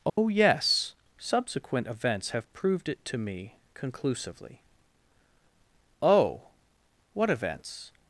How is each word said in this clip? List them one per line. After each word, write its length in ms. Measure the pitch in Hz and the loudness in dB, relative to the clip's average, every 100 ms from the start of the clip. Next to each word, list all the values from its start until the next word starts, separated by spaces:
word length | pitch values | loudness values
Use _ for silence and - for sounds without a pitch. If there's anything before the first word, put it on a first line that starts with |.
"Oh, 240 | - - 220 | 0 0 2
yes. 640 | 202 208 - - - - - _ _ | 6 6 4 2 0 -2 -12 _ _
Subsequent 680 | - 240 247 - - 127 | -2 0 0 -8 -2 -2
events 460 | 113 113 123 104 - | -2 -2 -2 -2 -4
have 220 | 117 - | -6 -6
proved 340 | - 190 185 - | -4 0 0 -4
it 160 | - | -8
to 140 | - 123 | -6 -6
me 340 | 104 92 98 _ _ | -4 -8 -12 _ _
conclusively." 840 | - 135 - 139 123 - - - 127 _ _ _ _ _ _ _ _ _ _ _ _ _ _ | -10 -10 -4 -2 -2 -6 -14 -18 -20 _ _ _ _ _ _ _ _ _ _ _ _ _ _
"Oh! 480 | 156 202 104 62 - _ _ _ _ _ _ | 6 6 4 -2 -16 _ _ _ _ _ _
What 160 | 202 220 | -2 0
events?" 640 | 127 95 76 - - - _ | 0 -2 -6 -12 -16 -18 _